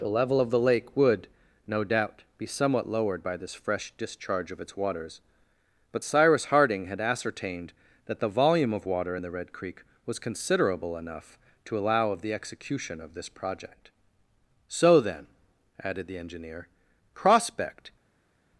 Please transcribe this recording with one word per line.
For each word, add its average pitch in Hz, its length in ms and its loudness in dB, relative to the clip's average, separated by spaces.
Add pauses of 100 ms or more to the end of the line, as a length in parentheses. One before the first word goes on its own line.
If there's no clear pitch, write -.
The 107 80 -4
level 127 320 2
of 123 100 2
the 120 120 4
lake 120 340 2
would, 123 320 4 (400)
no 107 160 0
doubt, 107 400 -2 (140)
be 110 100 -8
somewhat 135 400 0
lowered 104 340 -2
by 90 140 -4
this 87 180 -10
fresh - 440 -4
discharge 95 560 -6
of 87 80 -12
its - 160 -12
waters, 87 420 -6 (720)
but - 140 -6
Cyrus 151 420 4
Harding 117 400 4
had 98 140 -8
ascertained 107 720 -4 (340)
that 113 140 -6
the 117 80 0
volume 135 440 2
of 101 140 -4
water 90 300 -2
in 90 80 -6
the 87 80 -8
Red 90 240 -8
Creek - 300 -12 (200)
was 117 140 -6
considerable 95 800 -2
enough 82 400 -12 (260)
to 113 140 -4
allow 110 320 2
of 92 100 -4
the 107 140 -4
execution - 680 -8
of 76 140 -18
this 85 160 -10
project. - 600 -10 (800)
"So 165 320 8
then," 90 280 -6 (520)
added 92 280 -6
the 92 100 -10
engineer, 85 500 -12 (460)
"Prospect - 760 2 (680)